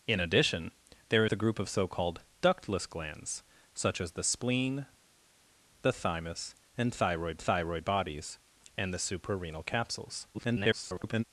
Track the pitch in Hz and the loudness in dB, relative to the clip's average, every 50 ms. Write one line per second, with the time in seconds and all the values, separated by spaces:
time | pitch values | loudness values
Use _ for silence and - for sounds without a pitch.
0 | _ - 110 92 87 82 87 123 156 - - 87 82 - - _ _ - - - | _ 2 2 2 4 4 6 6 6 4 0 -2 -4 -8 -12 _ _ -20 -20 -20
1 | - _ 113 110 110 107 117 98 107 113 107 - 98 - - 107 95 90 - - | -2 _ 4 6 6 4 4 2 2 2 2 0 -4 0 2 0 0 2 0 -2
2 | 87 87 82 - - _ _ _ - 175 185 - - - 98 90 - - - 85 | -2 -2 -2 -6 -16 _ _ _ 4 4 4 4 -2 -4 -2 -2 -4 -6 -8 -8
3 | 78 76 76 71 - - - - - _ - - - _ _ - - 101 - - | -8 -8 -10 -10 -10 -10 -10 -10 -12 _ -20 -20 -20 _ _ -2 -2 -2 0 0
4 | 92 87 - 92 90 - - - 123 120 123 127 131 131 135 139 139 - - _ | -6 -4 -4 -4 -2 -2 -2 0 0 0 0 2 0 -2 -2 -4 -8 -10 -18 _
5 | _ _ _ _ _ _ _ _ _ _ _ _ _ _ _ _ - 131 - - | _ _ _ _ _ _ _ _ _ _ _ _ _ _ _ _ 2 2 2 2
6 | - 95 85 82 82 82 85 - - - - - _ _ _ - 117 120 - - | -2 -2 -2 0 -4 -6 -6 -8 -10 -10 -12 -18 _ _ _ 0 0 0 2 2
7 | 107 90 87 82 85 82 78 - - - 98 90 85 82 85 82 80 - 98 98 | 2 2 2 0 -2 -4 -4 -2 0 2 2 2 0 -2 -4 -2 0 2 2 2
8 | 92 80 73 73 - - - - _ _ _ _ - - _ - 98 92 90 87 | 0 0 -4 -8 -8 -10 -14 -16 _ _ _ _ -20 -12 _ -4 -4 -2 -2 -4
9 | - - 98 87 - - 104 95 90 80 78 78 78 - - 117 117 - - - | -4 -4 -4 -6 -2 -4 -4 -4 -4 -6 -8 -8 -6 -2 0 0 0 -2 -6 -10
10 | - - - - - - - - - 120 120 104 98 110 110 - - - 90 90 | -10 -12 -12 -12 -14 -10 -12 -4 -2 -2 0 4 4 4 2 2 -2 -8 -6 -6
11 | - 107 - 113 117 _ | -4 -2 0 -2 0 _